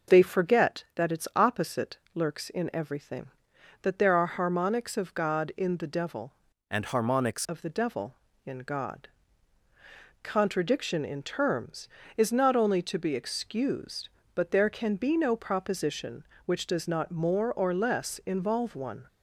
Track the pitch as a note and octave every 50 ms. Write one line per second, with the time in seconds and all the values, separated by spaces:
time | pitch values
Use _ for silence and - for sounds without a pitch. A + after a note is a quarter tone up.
0 | _ - F#3 F#3 F3+ F3+ - G3 F3 E3 A#3+ A#3+ F3+ - - - - _ _ -
1 | E3+ E3 E3 D#3+ - - _ - G#3 B3 - - E3 - - C3 A#2+ - - _
2 | _ _ _ E3+ E3 D3 D3 - - - - F3 F3 - - E3 D#3 - C#3+ C#3+
3 | - - B2+ B2+ - C3+ _ _ _ _ _ _ - - - _ - F#3+ F#3 -
4 | G3+ G3 F3+ E3+ E3+ E3 - - F3+ F3 F3 F3 F3+ G3 A3 A#3+ - - - A3+
5 | F#3+ - _ - E3 D#3 D#3 D#3 D#3 D#3 - - F#3+ F3+ F3+ E3 F3+ D3 - E3+
6 | E3+ E3 - A2+ G#2 C#3 _ _ _ _ _ _ _ _ G2+ G#2+ G#2 - - B2
7 | A2+ A#2 C3 C3+ B2+ A#2 - - - - E3+ - - E3+ - - A3+ A#3+ - -
8 | G2 C3 - _ _ _ _ _ _ - C3 B2+ B2+ - D3 C#3 B2+ - - -
9 | - - _ _ _ _ _ _ _ _ _ _ _ _ _ _ - - - -
10 | - - _ _ - - - A3 G#3 G3 - F#3+ F3 D#3+ C4 D4 - - - D#3+
11 | C#3 G2 C#3+ C#3+ - - - - C#4+ C4 E3 A#2+ G#2 - - - - _ - -
12 | - - - - A3 - A#3 B3 C4+ C4 B3+ A#3+ A3 G3+ G3 F3+ F3 - - E3+
13 | D#3+ D#3+ C#3 A#2+ - - - - - _ - G#3+ C4+ C4+ D3+ - - - - -
14 | - - _ _ _ _ _ - F3 - - G3 G3+ G#3+ - - A#3+ G#3+ G#3 F3+
15 | B3 C4+ D#4+ E4 D#4+ B3 A3+ A3+ - - G3 F#3+ F#3 - F#3+ - - D3 - -
16 | - B2 A#2 C3+ - _ - - _ - F3+ F3 - - F#3 E3 - E3+ E3 D#3+
17 | D#3 - F3+ D#3+ E3 E3+ F3+ G3+ A3 A#3+ - - F#3+ F3+ F3 F3+ A3 B3 G#3+ A#2+
18 | - - - - - F#3+ F#3+ F#3+ F3 G#3 A3 A#3+ A#3+ A3 - C3+ C3 A#2+ G#2 A#2+
19 | B2 - _ _